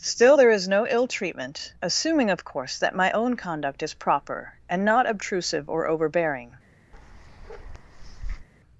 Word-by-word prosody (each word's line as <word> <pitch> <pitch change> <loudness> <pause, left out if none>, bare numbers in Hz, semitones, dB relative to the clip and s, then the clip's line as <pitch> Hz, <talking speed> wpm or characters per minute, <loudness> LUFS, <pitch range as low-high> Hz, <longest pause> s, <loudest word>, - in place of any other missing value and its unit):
Still 270 +5 +6
there 250 -4 +8
is 195 -4 +1
no 200 +4 +2
ill 245 +2 +1
treatment, 150 - -7
assuming 270 - +1
of 175 - -3
course - - -8
that - - -1
my 185 0 +2
own 240 +3 0
conduct 155 -9 -7
is 155 -1 -6
proper, 140 - -3 0.2
and 180 +3 -2
not 230 +4 +4
obtrusive 195 -8 -3
or 165 +1 -3
overbearing. 155 -6 -2
185 Hz, 135 wpm, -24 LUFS, 160-230 Hz, 0.2 s, there